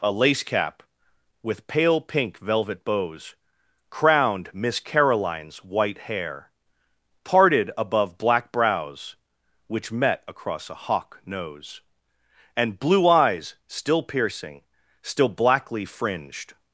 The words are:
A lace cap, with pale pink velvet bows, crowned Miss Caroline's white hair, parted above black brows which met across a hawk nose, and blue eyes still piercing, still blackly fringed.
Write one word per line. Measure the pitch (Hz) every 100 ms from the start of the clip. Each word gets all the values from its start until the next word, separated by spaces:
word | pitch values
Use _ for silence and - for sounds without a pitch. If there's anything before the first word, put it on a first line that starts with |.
A | 104
lace | 101 135 139
cap, | - 107 78 _ _ _ _ _ _ _
with | 110 104 -
pale | 151 165 160
pink | - 151 113 -
velvet | 98 110 104 90
bows, | - 104 87 80 - _ _ _ _ _ _
crowned | - 156 151 127 98 87
Miss | 98 120 113
Caroline's | - 151 143 113 92 82 78 -
white | 92 101 107 98 -
hair, | 104 85 69 - _ _ _ _ _ _ _
parted | - 185 190 139 92 -
above | 98 110 101 87
black | 117 120 -
brows | 120 113 92 73 69 - - _ _ _ _ _
which | 110 -
met | 113 131 95 -
across | - - 78 -
a |
hawk | - - 104 - -
nose, | - 95 85 73 - - _ _ _ _ _ _ _
and | - 117 98
blue | 147 196 175
eyes | 170 131 87 76 - _
still | - - 160
piercing, | 165 135 107 - 78 71 _ _ _ _
still | - - 127
blackly | 92 120 135 - 113
fringed. | 95 - 113 90 71 - - _ _